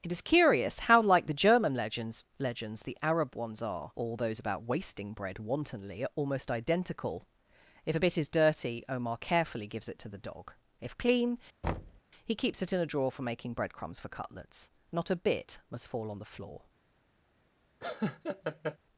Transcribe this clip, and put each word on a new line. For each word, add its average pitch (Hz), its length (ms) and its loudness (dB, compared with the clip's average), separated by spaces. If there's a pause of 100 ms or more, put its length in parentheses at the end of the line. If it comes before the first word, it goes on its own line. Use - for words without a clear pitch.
It 165 80 -4
is 180 100 4
curious 240 580 6
how 233 200 8
like 196 280 6
the 151 60 -2
German 196 420 6
legends 113 480 -4 (160)
legends 117 420 -4
the - 220 -10
Arab 156 320 0
ones 113 260 -6
are. 95 340 -4
All 117 220 -4
those 113 220 0
about 101 240 -4
wasting 117 500 -4
bread 98 240 -8
wantonly 107 680 -4
are 135 120 -4
almost 139 340 -2
identical. 120 760 -2 (580)
If 156 120 0
a 160 40 2
bit 175 180 4
is 151 140 0
dirty, 151 600 2
Omar 120 280 -2
carefully 160 480 0
gives 104 240 -8
it - 100 -10
to 113 100 -10
the 98 120 -10
dog; - 320 -12 (280)
if - 180 -10
clean, 240 400 2 (840)
he 226 100 -2
keeps - 260 -2
it 180 120 0
in 185 80 2
a 165 60 2
drawer 135 260 0
for 139 100 -10
making 120 300 -4
breadcrumbs 92 480 -6
for - 80 -12
cutlets; - 600 -10 (220)
not 170 200 -2
a 175 120 0
bit - 380 0 (100)
must - 160 -10
fall 110 240 -6
on 101 80 -8
the - 140 -12
floor. 98 320 -12 (2250)